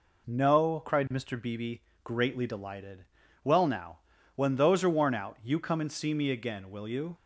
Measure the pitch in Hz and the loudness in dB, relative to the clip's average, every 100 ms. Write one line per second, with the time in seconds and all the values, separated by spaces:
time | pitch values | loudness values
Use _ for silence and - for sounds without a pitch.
0 | _ _ - 120 139 151 160 156 - 151 | _ _ -6 2 6 6 4 -2 0 0
1 | 139 131 - 123 120 117 117 117 _ _ | 2 -4 -6 -6 -4 -4 -6 -8 _ _
2 | - 117 123 127 120 110 98 98 98 95 | -6 0 0 0 -4 -4 -8 -12 -14 -18
3 | 92 _ _ _ 131 165 170 104 87 85 | -20 _ _ _ 2 4 4 0 -8 -18
4 | _ _ _ - 139 131 151 185 180 156 | _ _ _ -2 0 4 4 6 2 2
5 | 143 113 101 - 110 160 - 160 156 - | 2 0 -6 -12 -4 -4 0 -2 -2 -4
6 | 151 151 143 127 117 104 95 101 107 123 | -4 -2 -2 -2 -4 -8 -10 -12 -6 -6
7 | 165 165 | -6 -10